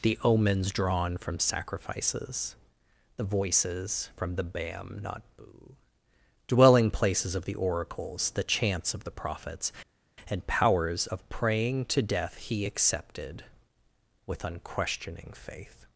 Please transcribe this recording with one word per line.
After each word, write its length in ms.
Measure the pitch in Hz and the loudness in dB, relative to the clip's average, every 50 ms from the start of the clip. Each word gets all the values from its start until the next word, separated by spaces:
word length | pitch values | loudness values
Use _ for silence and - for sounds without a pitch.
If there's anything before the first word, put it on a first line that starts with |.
The 160 | - 113 110 - - | 4 2 2 4 4
omens 480 | 120 113 110 107 101 98 98 92 98 | 4 6 6 6 4 4 4 0 0
drawn 460 | - - 98 92 92 87 87 87 87 | 0 0 2 2 2 2 0 -2 -2
from 200 | 87 - - 82 | -4 -4 -6 -4
sacrifices, 1160 | 82 - - 87 82 85 - - - - - - - - - - - - - - - - - - - - _ _ _ _ _ _ _ _ _ _ | -2 -2 -2 -2 -4 -4 -6 -8 -6 -6 -8 -6 -4 -4 -4 -4 -4 -8 -6 -6 -6 -6 -8 -10 -16 -20 _ _ _ _ _ _ _ _ _ _
the 60 | - 107 | -8 -4
voices 840 | 98 101 98 98 95 - - - 92 87 92 95 - - - - - - | 0 0 0 2 2 2 2 2 0 -4 -4 -4 -4 -4 -6 -6 -8 -6
from 160 | - 90 90 90 | -4 -4 -2 -2
the 80 | 90 90 | -4 -4
bam 560 | 82 85 87 82 82 90 92 95 95 98 101 101 | -4 -4 -6 -6 -6 -8 -10 -10 -10 -10 -8 -8
not 180 | 98 - - - - _ | -8 -8 -10 -14 -18 _
boo 380 | - - - - - - - 135 _ _ _ _ _ _ _ _ _ _ _ _ _ _ | -20 -20 -20 -20 -20 -20 -20 -20 _ _ _ _ _ _ _ _ _ _ _ _ _ _
dwelling 440 | - 123 120 131 131 123 123 113 107 | 2 8 10 10 10 10 10 6 4
places 420 | - - - 101 92 - - 95 87 | 2 2 0 2 2 0 -2 -2 -4
of 120 | 92 87 | -4 -4
the 80 | - 101 | -4 -4
oracles, 760 | 101 95 92 85 85 85 - - - 85 - - - - - | -2 -2 0 0 -2 -4 -6 -8 -10 -8 -8 -6 -4 -4 -2
the 120 | - - 92 | -2 -2 0
chants 500 | - - - 120 104 95 85 - - - | 0 0 0 2 0 0 0 -2 -4 -6
of 120 | - - | -6 -8
the 60 | - | -10
prophets, 600 | - - - 76 78 - - - 82 - - - - - - _ _ _ _ _ _ - - - | -10 -6 -6 -6 -6 -6 -8 -10 -8 -6 -6 -6 -6 -8 -20 _ _ _ _ _ _ -20 -6 -4
and 160 | 104 92 - | -4 -4 -2
powers 600 | - - - - 117 98 87 82 82 87 - - | -2 0 4 4 4 4 4 2 0 0 -2 -2
of 240 | - 95 90 - - | -4 -4 -8 -8 -8
praying 560 | - - 120 113 110 110 113 123 131 135 123 | -4 0 0 2 2 2 0 0 0 -2 -2
to 160 | - - 143 | 0 0 0
death 340 | 117 104 101 90 85 87 - | 2 2 0 -2 -2 -4 -6
he 280 | - - - 117 104 101 | -12 -6 -4 -2 -2 -2
accepted 800 | - - - - - - 80 - - - 76 73 67 78 - - - - - _ _ _ _ _ _ _ _ _ _ _ _ _ | -2 0 2 2 2 2 0 -8 -12 -12 -10 -10 -10 -10 -12 -14 -18 -20 -20 _ _ _ _ _ _ _ _ _ _ _ _ _
with 180 | - 90 - - | -8 -6 -6 -4
unquestioning 880 | 87 87 87 - - - - 87 - - - - - 85 - - - | -6 -8 -8 -10 -6 -4 -2 -2 -2 -4 -6 -8 -10 -10 -10 -12 -14
faith. 540 | - - - - 76 76 - - - - - _ _ | -16 -14 -14 -14 -12 -12 -16 -16 -20 -20 -20 _ _